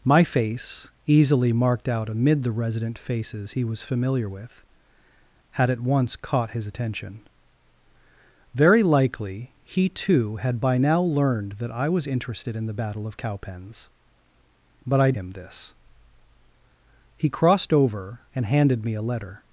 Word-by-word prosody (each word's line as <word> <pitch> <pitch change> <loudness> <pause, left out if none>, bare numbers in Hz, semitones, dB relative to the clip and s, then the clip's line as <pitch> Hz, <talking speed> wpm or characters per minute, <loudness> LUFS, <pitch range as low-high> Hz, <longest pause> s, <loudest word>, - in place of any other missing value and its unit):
My 145 +6 +7
face, 120 -6 -3 0.2
easily 145 -5 +5
marked 125 0 +1
out 110 -3 -2
amid 135 +7 +2
the 125 -2 -2
resident 115 0 -4
faces 110 -4 -6
he 130 - -2
was 115 -2 -4
familiar 130 -2 -1
with, 100 +5 -14 0.9
had 125 -1 +1
at 130 -2 -1
once 125 0 +1
caught 120 -5 -2
his 115 -2 -6
attention; 105 -2 -7 1.4
very 175 - +7
likely 125 - 0
he, 185 +1 0
too, 120 - 0
had 125 0 -3
by 130 +1 +1
now 155 +6 +3
learned 130 - 0
that 120 0 -5
I 125 +5 -3
was 170 -3 0
interested 120 -3 -5
in 110 0 -5
the 110 - -6
battle 105 -1 -6
of 110 -2 -9
Cowpens; 100 -3 -10 1.0
but 135 +1 +3
I 135 0 +5
him 95 -5 -8
this. 95 -1 -12 1.4
He 155 - +1
crossed 170 +4 +3
over 120 -6 +1 0.2
and 125 -3 -2
handed 130 -3 +3
me 115 - -2
a 105 - -5
letter. 110 -4 -6
120 Hz, 150 wpm, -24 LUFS, 110-135 Hz, 1.4 s, My